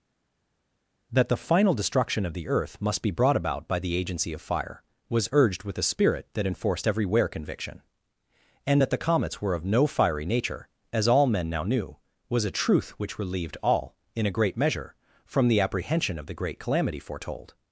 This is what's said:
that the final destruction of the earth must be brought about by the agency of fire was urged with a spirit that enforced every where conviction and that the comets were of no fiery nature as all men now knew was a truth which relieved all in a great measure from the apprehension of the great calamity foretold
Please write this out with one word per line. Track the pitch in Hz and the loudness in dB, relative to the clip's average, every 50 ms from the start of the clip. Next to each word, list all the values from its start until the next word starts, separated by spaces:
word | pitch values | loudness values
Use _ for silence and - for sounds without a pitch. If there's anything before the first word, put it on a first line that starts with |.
| _ _ _ _ _ _ _ _ _ _ _ _ _ _ _ _ _ _ _ _ _ _ | _ _ _ _ _ _ _ _ _ _ _ _ _ _ _ _ _ _ _ _ _ _
that | 117 127 123 - | 2 2 4 4
the | 123 | 0
final | - - - 165 185 214 202 147 | -2 0 0 2 4 4 4 2
destruction | 104 98 - - 131 117 - - 110 98 | 0 -2 0 0 0 0 0 -2 -2 -2
of | 87 80 | -2 -4
the | 90 76 | -6 -4
earth | 98 139 110 78 - - - | 0 0 0 0 -2 -6 -4
must | 101 104 104 - | -2 -2 -2 0
be | - 107 | -2 -2
brought | 85 - 120 135 143 | 0 2 2 2 2
about | 104 82 82 69 71 73 | 2 0 -2 -4 -4 -4
by | - 92 87 | -4 -4 -2
the | 98 90 85 | 0 0 0
agency | 90 92 87 90 82 - 85 | 0 -2 -2 -4 -4 -4 -6
of | 78 76 | -6 -8
fire | - - 87 78 - - - - _ _ _ _ _ _ | -4 -4 -4 -2 -2 -6 -10 -16 _ _ _ _ _ _
was | 117 117 107 - | 0 0 0 2
urged | - 147 131 104 90 - - | 4 4 4 4 2 -2 -6
with | 101 92 | -6 -4
a | - | -4
spirit | - - - - 208 151 85 71 - _ _ | -4 -4 0 2 2 2 2 0 -6 _ _
that | 107 98 | -2 -2
enforced | 95 90 - - 107 90 - - | -2 -2 0 0 -2 -2 0 0
every | 113 98 110 107 | 0 0 0 0
where | 90 98 117 101 85 | 2 2 2 2 0
conviction | - 85 78 80 71 - - - 76 - _ _ _ _ _ _ _ _ _ _ _ _ _ _ _ _ _ | -2 -8 -8 -8 -8 -8 -10 -12 -12 -16 _ _ _ _ _ _ _ _ _ _ _ _ _ _ _ _ _
and | 143 143 143 | 2 4 4
that | 139 - | 4 2
the | - - | 0 -2
comets | - 165 170 156 104 78 - - | 0 0 2 2 0 -2 -4 -4
were | 107 98 90 | -2 -2 -2
of | 82 78 | -2 0
no | 95 104 120 147 | 0 2 2 2
fiery | 147 - - 110 87 78 73 78 | 2 2 2 2 2 2 -2 -2
nature | 85 113 123 - - 73 - - _ _ _ _ _ | -2 -2 -2 -2 -4 -8 -8 -12 _ _ _ _ _
as | - 113 104 113 | -4 0 2 4
all | 120 139 147 | 4 4 4
men | 131 107 92 82 80 | 4 2 0 0 -2
now | 82 80 80 | -2 -2 0
knew | 98 127 123 85 71 71 _ _ _ _ _ _ _ | 0 0 -2 -2 -6 -12 _ _ _ _ _ _ _
was | 123 120 104 | -2 0 0
a | 98 | 0
truth | - - - - 214 151 - - - - | -2 -2 2 2 2 2 2 -2 -8 -8
which | 104 98 - - | -8 -8 -6 -6
relieved | 104 92 92 92 82 80 - - - | -6 -4 -2 -4 -4 -4 -8 -4 0
all | 117 123 82 65 65 _ _ _ _ _ | 0 0 0 -2 -8 _ _ _ _ _
in | 113 110 | -2 -2
a | 101 90 | 0 2
great | 107 110 98 - 110 | 2 0 0 2 0
measure | 139 156 - 85 65 - _ _ _ _ _ _ _ | 0 0 0 -4 -8 -12 _ _ _ _ _ _ _
from | _ - 131 123 120 | _ 0 2 4 6
the | 117 101 | 6 4
apprehension | 95 - - 95 - - 151 170 - - 85 78 | 4 2 0 -4 -2 0 0 0 0 -2 -6 -6
of | 73 | -6
the | 73 87 | -8 -6
great | - 95 82 - _ | -4 -4 -4 -4 _
calamity | - 120 131 165 165 104 76 71 | -4 -2 0 0 0 -2 -4 -6
foretold | - - 73 71 - - 71 58 60 - _ _ _ _ | -8 -8 -10 -8 -8 -8 -8 -10 -12 -18 _ _ _ _